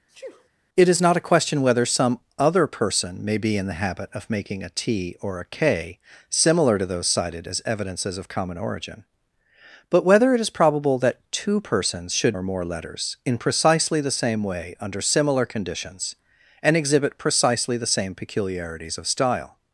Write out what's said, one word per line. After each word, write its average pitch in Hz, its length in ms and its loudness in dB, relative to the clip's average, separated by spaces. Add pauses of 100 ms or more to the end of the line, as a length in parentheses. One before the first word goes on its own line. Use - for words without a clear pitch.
(720)
It 180 140 6
is 175 140 4
not 170 160 4
a - 100 -6
question 151 340 4
whether 120 220 4
some 123 360 0 (180)
other 165 280 4
person 98 600 -4
may 104 100 0
be 107 220 0
in 95 80 -2
the 95 80 -4
habit 95 400 -4
of - 160 -10
making 101 340 -4
a 87 60 -12
t 92 500 -4
or 95 180 -6
a 87 80 -10
k 90 540 -2 (300)
similar 156 480 4
to 92 80 0
those 87 220 -4
cited 85 380 -4
as 95 200 -8
evidences 95 520 -4
of 92 120 -12
common 90 260 -6
origin, 104 480 -10 (840)
but 170 160 4
whether 220 280 6
it 233 60 2
is 214 100 -2
probable 147 500 2
that 127 200 2 (100)
two 208 300 -2
persons 90 540 -2
should 110 240 0
or 92 100 -6
more 92 220 -4
letters 82 600 -8
in 123 120 0
precisely 160 600 2
the 139 160 -2
same 110 300 -2
way 87 340 -6
under 98 220 -8
similar 143 440 2
conditions 90 680 -8 (480)
and 151 140 4
exhibit 143 400 2
precisely 123 600 0
the 117 160 -4
same 95 220 -2
peculiarities 85 840 -6
of 82 120 -8
style. 113 480 -2 (160)